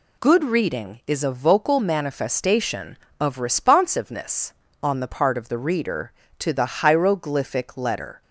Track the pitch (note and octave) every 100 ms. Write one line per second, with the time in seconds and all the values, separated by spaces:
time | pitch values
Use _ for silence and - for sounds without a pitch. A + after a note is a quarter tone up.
0 | _ _ C4+ E4+ C#4 A#3 G3+ B2 G2+ A2
1 | - C#3+ C#3+ B2 D3 G#3 - C#4+ G3 D#3
2 | C#3+ - G#2+ - F#3 A3+ - G2+ E2+ -
3 | _ _ D3 B2+ A#2+ - - D#4 F#4 -
4 | G#2+ A2 - - - _ _ _ D3 C3+
5 | B2+ - C#3 B2 A#2 A#2+ C#3 F3+ F#2 D#2+
6 | E2 _ _ _ - C3+ B2+ - D#3 D#3+
7 | F#3 G3 D3 C#3+ C3+ B2+ B2 - B2 G#2+
8 | C#2 - _